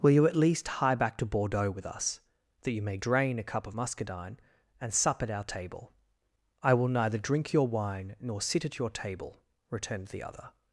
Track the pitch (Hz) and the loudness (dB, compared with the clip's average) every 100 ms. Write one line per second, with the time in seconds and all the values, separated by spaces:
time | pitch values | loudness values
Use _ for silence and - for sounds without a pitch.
0 | 147 143 156 170 160 165 - - 131 123 | 8 8 6 6 4 4 -4 0 2 2
1 | 113 - 110 107 101 101 101 95 85 - | 0 -2 -2 0 0 0 0 -2 -10 -6
2 | - - _ _ _ _ - 110 104 98 | -6 -6 _ _ _ _ -4 -2 -4 -4
3 | 120 127 135 120 107 123 - 110 123 - | 2 2 2 -2 -4 -6 -4 -6 -6 -4
4 | 101 90 90 117 _ _ _ _ 120 - | -6 -6 -10 -14 _ _ _ _ -4 0
5 | 160 139 110 104 104 98 90 - - _ | 2 0 -2 -4 -6 -8 -10 -12 -16 _
6 | _ _ _ _ _ _ 139 127 123 123 | _ _ _ _ _ _ 4 4 4 2
7 | 113 110 104 147 151 156 131 110 104 98 | 0 0 0 0 4 2 4 0 -2 -4
8 | 95 - 123 98 - 165 156 - 117 - | -8 -10 -8 -4 -2 -2 -2 -4 -4 -4
9 | 107 92 73 - _ _ _ 113 - 104 | -6 -6 -10 -12 _ _ _ -8 -6 -8
10 | 95 - - - - _ _ | -8 -10 -10 -12 -18 _ _